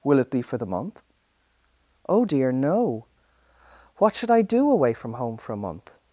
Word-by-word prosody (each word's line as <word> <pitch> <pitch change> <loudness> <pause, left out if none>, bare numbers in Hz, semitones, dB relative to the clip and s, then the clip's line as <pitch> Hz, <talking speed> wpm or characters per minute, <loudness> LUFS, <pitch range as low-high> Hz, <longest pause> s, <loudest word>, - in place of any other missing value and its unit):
"Will 140 0 +4
it 130 0 -2
be 130 -3 -1
for 125 +1 -7
the 120 - -7
month?" 90 -3 -8 1.1
"Oh 215 +7 +4
dear, 135 - +1
no! 140 - 0 0.9
what 215 +1 +3
should 235 0 -1
I 230 -1 +7
do 240 +7 +3
away 125 - +4
from 115 0 -11
home 120 -2 -6
for 115 - -11
a - - -7
month?" 100 -2 -10
130 Hz, 185 wpm, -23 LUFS, -, 1.1 s, I